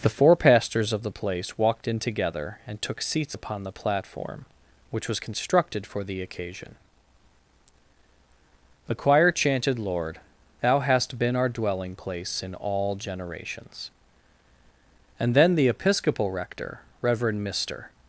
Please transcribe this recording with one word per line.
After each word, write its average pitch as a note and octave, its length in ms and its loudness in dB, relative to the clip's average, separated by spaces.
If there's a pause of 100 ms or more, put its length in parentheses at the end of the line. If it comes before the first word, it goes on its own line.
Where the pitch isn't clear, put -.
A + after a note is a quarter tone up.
The A#2 80 4
four D3+ 260 8
pastors A#2 560 4
of G#2+ 120 -4
the G#2+ 80 -4
place F#2+ 480 -6
walked A2 280 2
in A2+ 120 -2
together F#2 580 -4 (100)
and G#2+ 140 -10
took - 220 -6
seats - 320 -4
upon G2+ 320 -8
the F#2+ 80 -8
platform, - 720 -4 (460)
which - 180 -4
was A2 140 -4
constructed - 680 0
for G2+ 160 -6
the F#2+ 180 -6
occasion. F#2 540 -10 (2250)
The A#2+ 80 -2
choir D#3 340 6
chanted C3+ 480 0
"Lord, F2 400 -2 (440)
Thou C3 180 4
hast C3 380 0
been B2 180 2
our B2+ 120 2
dwelling F#2+ 460 -2
place - 480 -8
in F#2 120 -8
all G2+ 420 -2
generations," - 960 -10 (1300)
and A#2+ 120 2
then E3+ 220 6
the C#3 140 4
Episcopal A2+ 640 0
rector, - 480 -8 (200)
Reverend A2+ 440 0
Mister. - 480 -6 (160)